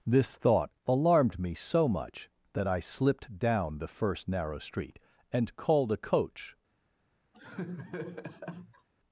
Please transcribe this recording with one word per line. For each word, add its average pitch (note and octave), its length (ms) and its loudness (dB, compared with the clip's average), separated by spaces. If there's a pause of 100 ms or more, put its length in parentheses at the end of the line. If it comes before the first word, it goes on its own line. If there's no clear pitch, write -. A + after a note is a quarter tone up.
This B2 300 4
thought F#2+ 360 4 (160)
alarmed C#3 500 4
me F2 160 -4
so - 340 0
much, D#2 440 -4 (220)
that G2+ 140 0
I F#2 120 2
slipped C3 580 -2
down F#2 400 0
the D#2 100 -6
first - 400 -2
narrow D#2+ 300 -2
street, - 400 -8 (340)
and A#2+ 240 -2
called C#3 360 2
a G#2 60 2
coach. - 600 -4 (2500)